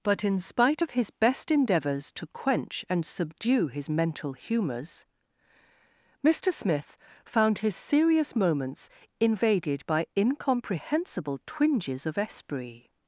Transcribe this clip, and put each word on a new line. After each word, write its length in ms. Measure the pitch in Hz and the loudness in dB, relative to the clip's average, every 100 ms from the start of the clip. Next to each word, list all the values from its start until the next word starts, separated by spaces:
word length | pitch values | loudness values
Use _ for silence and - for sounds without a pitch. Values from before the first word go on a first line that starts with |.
But 200 | - 202 | 0 0
in 160 | 202 190 | 0 0
spite 420 | - - 247 311 | -2 2 2 2
of 120 | 330 | 0
his 200 | 247 233 | 0 -2
best 400 | _ 226 262 - | _ 0 0 0
endeavours 600 | 302 247 175 143 139 - | 2 4 2 2 -4 -6
to 140 | - - | -12 -14
quench 580 | - - 202 120 - - | -4 0 0 -2 -10 -2
and 160 | 180 | -2
subdue 640 | 160 - 160 - 226 254 156 | -2 -4 -6 -4 0 2 0
his 220 | 135 143 | -4 -2
mental 440 | 156 165 151 143 | 0 0 -2 -8
humours, 720 | 131 - 233 175 120 151 - - _ _ _ _ _ _ _ _ _ _ _ | -8 -4 -2 0 -4 -8 -14 -16 _ _ _ _ _ _ _ _ _ _ _
Mister 300 | 285 320 392 | 2 2 0
Smith 440 | - 202 147 - - - - | -2 0 -2 -4 -20 -20 -20
found 340 | - 233 220 202 | -2 2 2 2
his 160 | 214 | -2
serious 580 | - - 294 330 320 302 | -2 0 2 4 4 2
moments 540 | 226 185 147 131 - - - - _ | 2 2 2 -2 -8 -14 -18 -20 _
invaded 680 | 226 214 226 202 156 143 - | 0 2 2 2 0 -4 0
by 200 | 156 170 - | -2 0 2
incomprehensible 1200 | 220 285 - 247 - 180 - 320 370 - 147 139 | 2 2 0 0 0 -6 0 -2 -2 -6 -4 -6
twinges 640 | - - 302 262 - 131 160 | -8 0 2 2 -2 -4 -4
of 100 | 156 | -2
esprit. 760 | 208 - - 135 123 117 _ _ | -4 -6 -6 -6 -6 -12 _ _